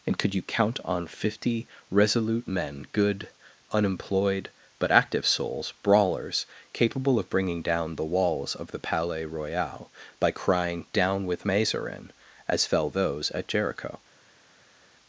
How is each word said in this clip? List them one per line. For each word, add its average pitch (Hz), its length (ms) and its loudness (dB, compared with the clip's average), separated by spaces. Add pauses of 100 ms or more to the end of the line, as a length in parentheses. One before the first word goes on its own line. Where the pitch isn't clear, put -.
"And 101 100 0
could 98 160 2
you 95 80 0
count 113 420 0
on 87 240 -2
fifty 113 600 -4 (220)
resolute 110 600 4
men, 71 460 -4
good, 101 360 2 (440)
unemployed, 98 760 2 (280)
but 80 120 2
active 85 360 0
souls, 65 460 -4 (100)
brawlers, 95 640 2 (260)
capable 131 460 2
of 95 100 -4
bringing 90 340 0
down 82 340 -2
the 80 80 -2
walls 82 500 0
of 82 160 -10
the - 80 -8
Palais 82 460 -2
Royal 78 680 -4 (280)
by 85 120 4
crying, 87 600 0
'Down 95 340 2
with 90 180 -4
Mazarin,' 90 680 -2 (340)
as - 180 2
fell 78 240 2
those 76 420 0
at - 180 -4
Jericho?" - 500 -2 (1120)